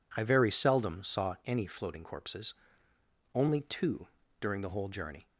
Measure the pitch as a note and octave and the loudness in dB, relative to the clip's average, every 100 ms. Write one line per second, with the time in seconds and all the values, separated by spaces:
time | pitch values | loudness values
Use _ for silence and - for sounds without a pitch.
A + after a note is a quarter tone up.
0 | _ - A2 C3 A2+ - C#3 C3+ G#2+ E2+ | _ -6 4 6 6 6 4 4 2 -4
1 | G2+ - F#2+ F2 - B2 F#2+ - F#2 D#2+ | -4 -2 -2 -4 -2 -2 -2 -6 -8 -8
2 | - D2+ - F#2+ A2 - _ _ _ _ | -10 -10 -8 -8 -8 -8 _ _ _ _
3 | _ _ _ A#2+ D3 D3+ - - E3 G2+ | _ _ _ 0 2 2 -2 -2 -2 -2
4 | - _ _ _ G#2+ G2 F#2+ F#2 G2 G2+ | -8 _ _ _ -4 -2 -4 -4 -6 -6
5 | D#2 D2 _ | -8 -10 _